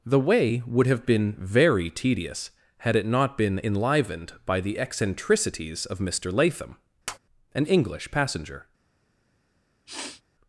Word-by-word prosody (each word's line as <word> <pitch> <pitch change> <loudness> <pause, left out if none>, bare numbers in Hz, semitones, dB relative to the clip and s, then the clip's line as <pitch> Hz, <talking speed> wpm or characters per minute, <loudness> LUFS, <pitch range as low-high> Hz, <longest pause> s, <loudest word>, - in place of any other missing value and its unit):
The 140 - +4
way 130 - +3
would 125 +1 +2
have 130 -2 +1
been 105 -4 +2
very 95 - +3
tedious 95 0 -3 0.3
had 115 -1 0
it 110 - +2
not 135 +4 +1
been 100 -3 0
enlivened 100 - -1
by 95 0 0
the 100 +3 -5
eccentricities 110 - -1
of - - -9
Mister 95 -4 -3
Latham, - - 0 0.8
an 145 +3 0
English 185 -2 +1
passenger. 130 - -3
115 Hz, 120 wpm, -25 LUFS, 95-135 Hz, 0.8 s, The